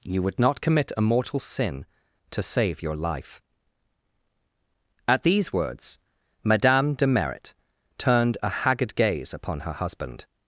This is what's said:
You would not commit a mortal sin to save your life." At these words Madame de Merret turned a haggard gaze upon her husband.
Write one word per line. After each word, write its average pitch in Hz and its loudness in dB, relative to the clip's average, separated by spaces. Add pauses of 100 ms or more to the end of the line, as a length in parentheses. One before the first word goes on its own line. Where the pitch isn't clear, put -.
You 92 -2
would 95 -2
not 127 2
commit 156 2
a - 0
mortal 120 0
sin 82 -4 (460)
to - -4
save 98 0
your 78 -2
life." 78 -6 (1700)
At 127 2
these 196 2
words 65 -4 (440)
Madame 131 4
de 135 2
Merret 98 0 (440)
turned 120 2
a 104 -2
haggard 127 -2
gaze 90 0
upon 76 -6
her 80 -6
husband. 76 -8 (240)